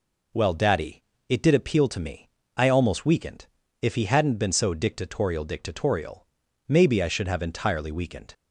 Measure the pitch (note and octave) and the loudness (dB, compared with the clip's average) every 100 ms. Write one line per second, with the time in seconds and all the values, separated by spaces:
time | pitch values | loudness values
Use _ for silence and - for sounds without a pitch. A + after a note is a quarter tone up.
0 | _ _ _ A#2+ G#2 E2 G#2 F#2 D2+ - | _ _ _ 0 0 2 2 2 -2 -12
1 | _ _ _ B2 E3 C#3+ - D#3 C3+ - | _ _ _ 2 4 2 2 0 0 -2
2 | D#2 - _ _ _ - C3 C3 A#2+ F2+ | -8 -10 _ _ _ 0 4 4 4 2
3 | D3 E3 - - - _ _ _ A#2+ - | 0 0 -2 -14 -20 _ _ _ -2 -2
4 | G#2+ C#3 D3+ A2 G#2 - G#2+ D#2+ G#2+ - | 2 2 2 0 -2 0 -2 -2 -4 -4
5 | - - G2 D#2+ D#2 D#2+ - - D3 F#2 | -10 -4 -2 -2 -6 -8 -10 -6 -4 -4
6 | D2 - _ _ _ _ - D3+ F3+ G#2+ | -6 -16 _ _ _ _ 0 4 4 4
7 | E2+ - F#2+ F2 E2+ - G#2+ D#2+ D#2 D#2 | 0 -2 -2 -2 -4 -4 -2 -2 -6 -6
8 | E2+ - - - _ | -8 -10 -18 -20 _